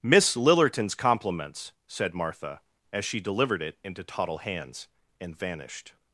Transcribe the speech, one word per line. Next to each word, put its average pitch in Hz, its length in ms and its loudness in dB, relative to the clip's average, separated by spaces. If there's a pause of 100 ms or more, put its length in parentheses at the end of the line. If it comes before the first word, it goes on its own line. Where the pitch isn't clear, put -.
Miss 170 320 6
Lillerton's 131 600 4
compliments," 92 760 -2 (140)
said 92 280 -4
Martha, 80 460 -6 (300)
as 101 140 -4
she - 140 -4
delivered 101 420 -2
it 78 220 -6
into 95 180 -10
Tottle' 82 360 -6
hands, 78 500 -10 (320)
and 85 180 -10
vanished. 85 540 -8 (220)